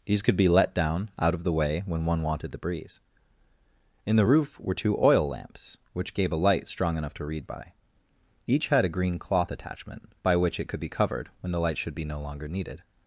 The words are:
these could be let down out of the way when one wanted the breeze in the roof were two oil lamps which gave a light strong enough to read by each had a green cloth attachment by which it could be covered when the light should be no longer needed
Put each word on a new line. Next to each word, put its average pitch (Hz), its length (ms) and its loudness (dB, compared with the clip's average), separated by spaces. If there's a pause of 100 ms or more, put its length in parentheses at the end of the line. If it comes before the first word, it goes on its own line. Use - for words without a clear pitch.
these 101 160 2
could 98 160 4
be 92 120 6
let 90 240 6
down 85 360 -2 (100)
out 85 140 2
of 85 100 -6
the 85 100 0
way 78 320 0
when 82 200 -2
one 82 180 0
wanted 78 280 -4
the - 60 -10
breeze - 440 -8 (1040)
in 107 100 2
the 107 100 6
roof 147 360 4
were 95 160 -2
two - 220 0
oil 113 300 4
lamps - 500 -12 (140)
which - 220 -6
gave 92 180 0
a 80 60 0
light 92 300 2
strong 85 300 -2
enough 76 180 -4
to 78 100 -8
read 78 200 -6
by - 280 -12 (760)
each 151 220 0
had 127 160 4
a 85 100 -2
green 90 240 0
cloth 90 320 0
attachment - 580 -12 (140)
by 90 140 4
which 90 240 0
it 80 80 -6
could - 100 -6
be 80 100 -6
covered 80 420 -2 (100)
when 90 100 -6
the 87 80 -2
light 82 200 0
should 78 180 -8
be 80 80 -6
no 76 160 -6
longer 73 280 -8
needed 87 360 -6 (240)